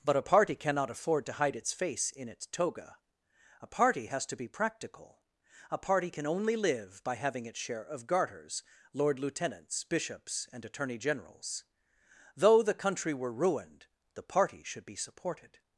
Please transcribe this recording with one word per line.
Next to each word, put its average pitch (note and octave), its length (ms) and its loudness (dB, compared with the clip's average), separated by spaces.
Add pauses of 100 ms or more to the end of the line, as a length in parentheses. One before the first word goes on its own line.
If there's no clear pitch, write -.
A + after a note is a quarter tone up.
But C#3+ 140 4
a C3 60 2
party F#3 340 6
cannot C#3+ 360 0
afford D3 360 0
to C3 60 -6
hide C#3 240 0
its - 160 -6
face D#3 380 -2
in C3 180 -12
its - 180 -14
toga. C3+ 500 -4 (640)
A A#2 60 -16
party G3+ 400 2
has C3 200 -4
to B2+ 100 -8
be A#2+ 100 -8
practical. - 720 -8 (500)
A D#3 80 -2
party F#3 300 2
can D3+ 180 -6
only G#3 280 2
live B2+ 480 0
by B2 140 -2
having B2 300 -2
its A2 120 -12
share A2+ 240 -6
of A#2+ 240 -10
Garters, A#2+ 560 -2 (300)
lord C#3+ 260 2
lieutenants, C3 680 -4
bishops, - 680 -4
and A#2 120 -12
attorney B2 340 -6
generals. B2 680 -6 (720)
Though A3 260 10
the G3+ 120 2
country F3+ 380 -2
were B2 200 -4
ruined, B2+ 540 -2 (280)
the G2 80 -10
party F3 400 2
should - 240 -12
be G#2 100 -12
supported. - 600 -10 (180)